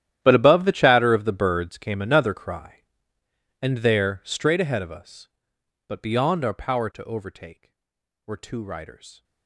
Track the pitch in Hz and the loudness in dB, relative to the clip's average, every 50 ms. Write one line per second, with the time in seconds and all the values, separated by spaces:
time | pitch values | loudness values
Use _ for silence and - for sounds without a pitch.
0 | _ _ _ _ _ 131 127 120 117 143 165 180 185 196 185 - - 135 123 120 | _ _ _ _ _ 6 6 8 8 6 6 6 2 -2 0 2 4 4 4 4
1 | 120 120 113 104 104 110 101 95 104 92 87 85 87 87 - - - 110 101 98 | 4 2 2 2 0 -4 -2 0 0 0 0 -2 -4 -6 -12 -14 -10 -8 -6 -6
2 | 98 110 143 156 123 107 92 - - 98 87 85 87 - - _ _ _ _ _ | -2 2 2 2 2 0 -6 -6 -10 -12 -12 -12 -14 -18 -20 _ _ _ _ _
3 | _ _ _ _ _ _ _ _ _ _ _ _ - 131 131 120 113 117 110 104 | _ _ _ _ _ _ _ _ _ _ _ _ -4 -4 -4 0 2 2 2 2
4 | 98 98 98 95 _ - - - - 151 165 180 185 143 131 104 92 82 78 - | 0 -2 -4 -6 _ -12 -10 -4 -2 -2 0 0 -2 -2 -4 -6 -6 -8 -12 -18
5 | - - - - - _ _ _ _ _ _ _ _ _ _ _ _ _ 101 92 | -18 -20 -20 -20 -20 _ _ _ _ _ _ _ _ _ _ _ _ _ -12 -10
6 | - 110 113 120 135 156 185 175 139 113 101 - - - 127 123 113 104 _ - | -6 -4 -2 0 0 0 -2 -2 -4 -6 -6 -6 -6 -4 -4 -4 -4 -6 _ -12
7 | - - 113 110 98 95 _ - 92 82 82 _ _ _ _ _ _ _ _ _ | -12 -10 -10 -10 -10 -12 _ -16 -20 -20 -20 _ _ _ _ _ _ _ _ _
8 | _ _ _ _ _ - 107 - - - 131 120 107 95 87 80 78 - 58 _ | _ _ _ _ _ -14 -14 -14 -12 -12 -10 -10 -10 -10 -12 -12 -12 -16 -20 _
9 | - - - _ _ _ _ _ _ | -20 -20 -20 _ _ _ _ _ _